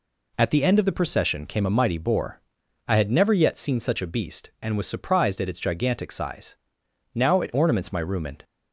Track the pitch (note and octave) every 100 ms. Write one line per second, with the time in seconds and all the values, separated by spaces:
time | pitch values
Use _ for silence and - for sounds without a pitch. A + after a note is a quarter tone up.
0 | _ _ _ - A#2 D3 D3 G3+ F#3+ -
1 | F3 - E2+ D2 D2 G#2+ G2 A2 A#2+ E2
2 | E2 G2+ - - _ _ _ _ - A2
3 | G2+ C3 G3+ G3+ D#3 - - B2 - -
4 | F2 A2+ D#2+ - - _ A2 G#2 G2 -
5 | - F#3 A#2+ - F#2 E2+ G2 F2 B2 A#2+
6 | D2+ - D2 - - - _ _ _ _
7 | _ A#2 C3 F#3 - C3 E3+ A2 - F2+
8 | E2 F#2+ D2+ C#2 - _ _